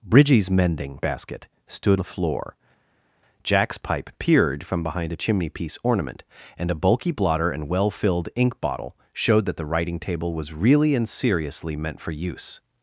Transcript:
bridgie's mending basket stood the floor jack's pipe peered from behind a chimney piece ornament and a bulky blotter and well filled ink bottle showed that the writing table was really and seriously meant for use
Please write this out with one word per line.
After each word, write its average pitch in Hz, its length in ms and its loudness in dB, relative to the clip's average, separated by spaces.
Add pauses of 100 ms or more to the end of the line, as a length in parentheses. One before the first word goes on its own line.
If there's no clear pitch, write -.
bridgie's 113 480 6
mending 85 460 0
basket - 500 -6 (200)
stood 98 340 2
the 92 60 -4
floor 71 520 -4 (880)
jack's 101 340 2
pipe - 420 -6
peered 82 440 2
from 85 200 -2
behind 80 280 -4
a 82 60 -6
chimney 95 320 0
piece - 340 -6
ornament 98 400 -2 (340)
and 87 120 -2
a 85 60 0
bulky 98 360 2
blotter 85 400 0
and 73 160 -6
well 92 220 0
filled 90 460 -2
ink 123 260 0
bottle 65 340 -6 (180)
showed 107 340 2
that 87 100 -4
the 80 80 -6
writing 82 340 -2
table 85 360 -4
was 80 180 -6
really 143 420 4
and 117 140 0
seriously 80 680 -2
meant 76 240 -6
for - 120 -8
use 80 500 -8 (220)